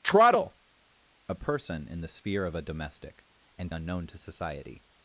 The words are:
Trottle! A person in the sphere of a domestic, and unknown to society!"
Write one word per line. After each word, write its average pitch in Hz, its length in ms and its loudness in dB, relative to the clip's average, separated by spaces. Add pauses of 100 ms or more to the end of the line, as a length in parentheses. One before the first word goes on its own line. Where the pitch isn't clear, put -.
Trottle! 202 520 6 (720)
A 95 60 -2
person 87 520 -4
in 85 140 -8
the 82 60 -8
sphere 98 380 -2
of 82 100 -4
a 85 60 -2
domestic, 78 640 -10 (320)
and 90 140 -8
unknown 82 380 -6
to 80 100 -16
society!" 71 680 -8 (200)